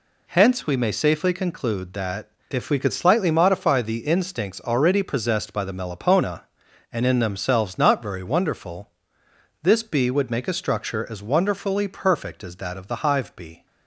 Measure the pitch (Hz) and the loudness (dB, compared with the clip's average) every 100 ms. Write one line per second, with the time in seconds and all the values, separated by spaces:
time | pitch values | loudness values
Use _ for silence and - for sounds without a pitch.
0 | _ _ _ 170 226 247 - 131 117 104 | _ _ _ 4 4 4 0 0 0 2
1 | 151 156 185 180 185 - 123 98 92 98 | 2 2 0 0 -4 -2 -2 -2 -4 -6
2 | 92 95 - _ _ 131 - 139 135 - | -4 -6 -10 _ _ -6 -2 0 0 2
3 | 175 220 175 160 180 185 170 135 107 113 | 2 4 2 4 2 2 2 0 0 -4
4 | 147 180 175 - 101 - - 117 160 196 | 0 0 -2 -6 -6 -8 -2 2 2 2
5 | 190 127 104 110 - 107 95 92 90 90 | -2 -2 0 -2 -2 -6 -4 -6 -6 -2
6 | - 190 104 85 _ _ _ _ _ 120 | 4 4 2 -6 _ _ _ _ _ -2
7 | 127 127 113 98 - 120 101 - 156 240 | 2 2 2 0 0 2 0 2 2 2
8 | 107 95 92 151 185 104 92 87 107 _ | -2 -6 -2 -2 -2 -4 -8 -12 -14 _
9 | _ _ _ _ _ _ 165 226 - 147 | _ _ _ _ _ _ 2 2 2 0
10 | 123 135 120 117 113 - - 110 - 110 | 2 0 0 -2 -4 -4 -2 -2 -2 -6
11 | - 104 101 147 196 196 202 196 202 - | -4 -8 0 0 2 -2 -2 -2 -2 0
12 | 190 175 92 - 92 90 92 90 92 120 | 0 0 -2 -10 -12 -8 -8 -8 -8 -2
13 | 151 143 123 - 82 82 _ _ | 0 0 -2 -12 -16 -16 _ _